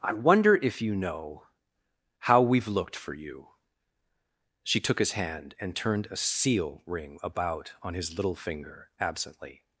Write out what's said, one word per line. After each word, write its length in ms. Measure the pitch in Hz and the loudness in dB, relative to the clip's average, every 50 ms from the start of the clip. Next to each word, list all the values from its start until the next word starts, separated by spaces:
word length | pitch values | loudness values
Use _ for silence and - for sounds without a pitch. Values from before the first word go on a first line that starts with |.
| - | -4
I 100 | 101 110 | -4 -4
wonder 420 | 107 117 156 185 214 208 208 208 | 2 6 8 8 8 8 6 6
if 260 | 190 131 127 - - | 6 4 -2 -2 0
you 140 | 113 107 104 | -2 0 0
know 480 | 95 95 87 80 80 80 76 78 - - _ _ _ _ _ _ _ _ _ _ _ _ _ _ _ | 0 0 -2 -4 -6 -8 -10 -12 -14 -18 _ _ _ _ _ _ _ _ _ _ _ _ _ _ _
how 220 | - - 120 123 | 4 6 8 8
we've 260 | 127 120 127 127 107 | 8 6 4 2 2
looked 280 | 107 101 98 85 - - | 2 0 0 0 -2 -8
for 180 | - - - 71 | -12 -10 -10 -10
you?" 360 | 76 78 73 65 67 - - _ _ _ _ _ _ _ _ _ _ _ _ _ _ _ _ _ _ _ _ _ _ _ | -10 -10 -12 -12 -14 -16 -20 _ _ _ _ _ _ _ _ _ _ _ _ _ _ _ _ _ _ _ _ _ _ _
She 160 | - - 113 | -2 -2 -2
took 200 | - - 120 - | 0 0 0 0
his 140 | 107 - - | 0 -2 0
hand 420 | 104 92 82 80 80 - 69 - - | -4 -6 -6 -6 -10 -12 -14 -12 -8
and 160 | 104 92 85 | -8 -6 -6
turned 320 | - - 113 104 104 104 | -4 -2 0 0 0 -2
a 80 | - 95 | -4 -6
seal 640 | - - - - - - 135 120 98 82 73 69 - _ | -4 -4 -2 -2 0 0 2 2 2 0 -4 -8 -12 _
ring 340 | - 87 85 76 71 73 - - | -8 -6 -6 -6 -10 -12 -10 -10
about 500 | 90 - 87 87 85 82 76 - - - _ | -6 -4 -4 -2 -2 -4 -6 -8 -14 -18 _
on 120 | - 95 87 | -10 -6 -6
his 220 | 92 85 82 82 | -4 -6 -6 -6
little 200 | 90 98 95 87 | -4 -4 -4 -4
finger 540 | - - 90 80 73 71 73 73 - - _ _ _ | -4 -8 -8 -8 -8 -10 -14 -16 -18 -20 _ _ _
absently. 640 | 98 85 80 - - 76 - _ - 69 69 - _ _ _ _ | -4 -4 -4 -6 -10 -10 -10 _ -16 -16 -16 -20 _ _ _ _